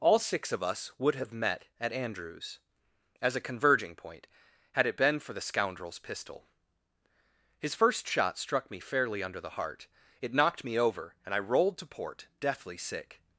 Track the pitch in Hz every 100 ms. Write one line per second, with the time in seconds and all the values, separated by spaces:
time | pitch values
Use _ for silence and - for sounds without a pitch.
0 | - 220 - 175 - 110 90 104 - -
1 | 135 135 113 113 110 90 - _ 117 131
2 | 120 95 85 85 - - _ _ _ _
3 | _ _ 127 123 - 123 143 135 92 85
4 | 82 82 - _ _ _ _ - 123 107
5 | 135 151 - 101 - - 98 90 87 -
6 | - 104 - - _ _ _ _ _ _
7 | _ _ _ _ _ _ 151 - 226 220
8 | - - 95 - - 139 - 95 - 135
9 | 123 101 92 90 82 - 80 - - _
10 | _ _ 123 131 156 - 120 113 117 92
11 | 82 _ - 101 98 131 190 180 165 -
12 | 82 - - _ 143 131 92 87 - 85
13 | - - _